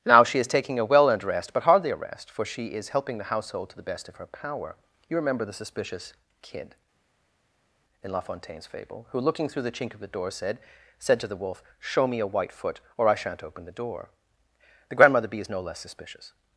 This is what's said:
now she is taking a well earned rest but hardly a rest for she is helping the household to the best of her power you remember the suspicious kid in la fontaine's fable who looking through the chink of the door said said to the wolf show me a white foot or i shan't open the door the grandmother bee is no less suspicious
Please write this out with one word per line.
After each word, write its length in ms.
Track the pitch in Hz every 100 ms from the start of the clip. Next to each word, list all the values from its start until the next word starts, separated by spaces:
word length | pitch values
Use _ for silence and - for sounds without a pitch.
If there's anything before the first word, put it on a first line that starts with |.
now 200 | 127 117
she 160 | 120 135
is 80 | 120
taking 320 | 143 131 123
a 60 |
well 240 | 107 143 143
earned 140 | 107
rest 300 | 98 87 -
but 100 | -
hardly 280 | 165 190 165
a 40 |
rest 360 | 85 - - -
for 120 | -
she 240 | 104 - 113
is 220 | 107 101
helping 300 | 139 139 113
the 100 | 98
household 400 | 110 - 95 95
to 60 |
the 80 | -
best 260 | - 87 -
of 60 |
her 100 | -
power 500 | 90 - 147 143 80 - _ _ _
you 60 | 165
remember 280 | 147 127
the 80 | 104
suspicious 600 | - 107 - - 92 - - _ _
kid 320 | - - - _ _ _ _ _ _ _ _ _ _ _ _ _
in 80 | 98
la 80 | 92
fontaine's 480 | - 87 - 80 -
fable 400 | - - 107 117
who 80 | 127
looking 280 | 139 156 147
through 140 | 147
the 80 | 120
chink 240 | - 120
of 60 | 107
the 80 | 101
door 200 | 101 92
said 300 | - 95 - - - - _
said 220 | - 117
to 80 | -
the 80 | 95
wolf 260 | 95 90 _ _
show 300 | - - 131
me 100 | 120
a 80 | 101
white 240 | 101 90
foot 300 | - 90 - _ -
or 100 | 110
i 80 |
shan't 300 | 104 98 82
open 200 | 78 85
the 140 | 85 98
door 320 | 120 92 - _ _ _ _ _ _ _ _
the 80 | -
grandmother 320 | 143 127 110
bee 100 | 110
is 100 | 95
no 120 | 98
less 180 | 87 78
suspicious 540 | - - 78 - - _ _